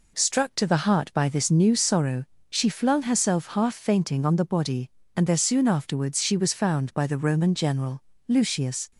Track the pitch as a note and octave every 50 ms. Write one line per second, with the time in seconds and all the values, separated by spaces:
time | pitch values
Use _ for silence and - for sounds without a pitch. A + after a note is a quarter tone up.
0 | _ _ _ - - - - C4 C4+ C4+ _ - G#3+ E3 F3+ D3+ D#3 G#3 G#3 E3
1 | - - _ D3+ C#3+ C#3+ C#3+ D3 - - D#3+ D#3+ F#3 G#3+ A#3 A3+ - - G#3 F3
2 | D3 C3+ B2+ B2+ C3+ _ - - - _ - - - A3 - - A#3+ B3+ C#4 D4
3 | C4+ A#3 B3 - - G#3 F3+ E3+ - - - G#3 A3 A#3+ - - - - G#3 G3
4 | E3+ - C#3+ C3+ C#3 D3+ E3 E3+ F3+ - F#3+ E3+ D3+ C#3+ C3 B2+ B2+ - _ -
5 | - - _ - F3 F3 E3+ D#3+ - - B3 C4+ C4+ A#3+ F#3 D3 - - D3+ C3+
6 | C#3 C#3 C#3+ - - - G3+ F3+ F#3+ F3 - - G#3+ F#3+ E3 C#3+ C3+ B2+ _ D3
7 | C#3+ C#3+ D3+ C3+ C#3+ D3+ D3+ D#3 E3+ F3+ F3+ - E3 D3 C#3 C3+ C3+ C3 C3 C#3
8 | _ - - - _ - A#3+ C4+ A3+ - - - C3+ B2+ B2+ - - - _